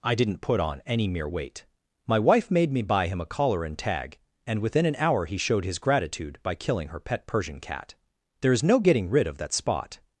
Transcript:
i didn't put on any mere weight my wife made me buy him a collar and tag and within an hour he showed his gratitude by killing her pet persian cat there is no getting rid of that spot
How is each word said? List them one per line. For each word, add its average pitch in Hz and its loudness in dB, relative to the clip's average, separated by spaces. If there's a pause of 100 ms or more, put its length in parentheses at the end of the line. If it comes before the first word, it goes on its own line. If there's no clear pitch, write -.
i - 0
didn't 107 0
put 117 0
on 76 -2
any 113 0
mere 85 -4
weight 78 -8 (420)
my 110 4
wife 185 4
made 170 4
me 131 0
buy 98 2
him 90 -4
a 82 -4
collar 110 0
and 78 -6
tag 73 -4 (280)
and 110 -2
within 113 0
an 151 0
hour 139 2
he 92 -6
showed 104 0
his 90 -4
gratitude 85 -2
by 90 -4
killing 85 -4
her 85 -10
pet - -6
persian 78 -4
cat - -12 (460)
there 131 4
is 120 2
no 220 6
getting 143 4
rid 113 2
of 73 -8
that - -6
spot - -4 (200)